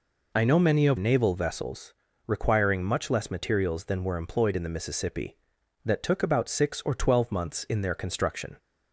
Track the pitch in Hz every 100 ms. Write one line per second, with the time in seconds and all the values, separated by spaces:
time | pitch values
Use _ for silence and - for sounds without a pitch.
0 | _ _ _ 110 113 165 175 151 147 120
1 | 104 131 110 90 82 - 62 - - _
2 | _ _ - 107 - 110 101 95 92 135
3 | - 120 - 92 - 107 92 82 - 92
4 | 92 87 85 - 110 95 85 80 - -
5 | 87 - 53 _ _ _ _ _ 113 104
6 | - 185 175 135 - - 147 - - 127
7 | - 123 117 95 85 - - 107 95 82
8 | 92 - 87 - - - _ _ _